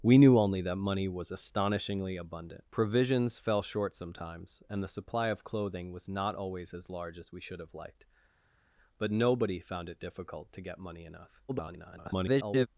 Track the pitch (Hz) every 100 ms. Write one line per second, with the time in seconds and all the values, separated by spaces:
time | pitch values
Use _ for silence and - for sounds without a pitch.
0 | 113 131 139 120 101 95 90 95 98 98
1 | 95 90 87 92 - 104 101 104 - 101
2 | 95 92 85 82 82 82 _ - 107 117
3 | 123 131 120 - - 104 98 107 101 -
4 | 85 87 85 85 90 - - 101 92 -
5 | - 117 113 104 - 110 101 87 90 90
6 | - 98 101 101 95 92 87 87 90 90
7 | 85 85 82 90 - 87 82 80 80 _
8 | _ _ _ _ _ _ _ _ _ _
9 | 107 107 120 127 107 90 - 90 85 85
10 | 90 - 87 78 - - 92 87 92 82
11 | 82 82 87 _ - 127 85 82 82 -
12 | - 95 95 135 110 131 123